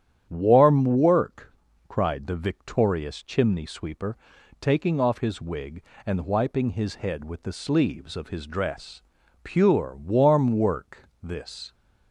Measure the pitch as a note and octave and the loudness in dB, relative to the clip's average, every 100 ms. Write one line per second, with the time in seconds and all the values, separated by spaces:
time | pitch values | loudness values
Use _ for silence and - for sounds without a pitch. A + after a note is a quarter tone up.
0 | _ _ _ E2+ G2+ B2 D3 C#3+ C3 B2 | _ _ _ -2 6 8 8 6 2 4
1 | D#3+ F3 - - - _ _ _ _ - | 4 4 0 -10 -20 _ _ _ _ -2
2 | F2+ D2 D2 F2 F#2 - - - G#2+ E2+ | -2 -2 -6 -4 -4 -6 -6 0 2 0
3 | D2 - - - A#2 F2+ D2+ - E2 D#2 | -6 -12 -4 0 2 0 -4 -10 -10 -6
4 | G2+ A2+ _ - _ - - D3+ F3+ D#3 | -8 -8 _ -20 _ -6 0 0 0 0
5 | B2 A#2 A2+ G2 E2+ D#2 C#2 E2 _ - | 0 0 -4 -4 -8 -8 -8 -14 _ -12
6 | - F#2 D#2+ G#2 B2 C3+ B2+ G2 G#2 - | -4 -4 0 -2 0 -2 -2 -2 -4 -4
7 | G2 D2+ D#2 E2+ F#2+ - - D#3 B2+ D#2+ | -6 -6 -8 -10 -10 -10 -2 0 0 -4
8 | - F2+ D2+ F2+ D2+ E2+ F2+ C#2+ - - | -12 -12 -8 -10 -8 -4 -4 -6 -16 -20
9 | _ _ _ _ - F3 G3+ C3 C2+ C2+ | _ _ _ _ -4 2 4 4 -2 -12
10 | D#2 A#2 C#3+ D3+ B2+ A2 G#2+ D2+ _ - | -2 4 4 4 2 2 2 0 _ -20
11 | _ _ E2 E2+ - - - _ _ _ | _ _ -10 -10 -10 -16 -18 _ _ _
12 | _ | _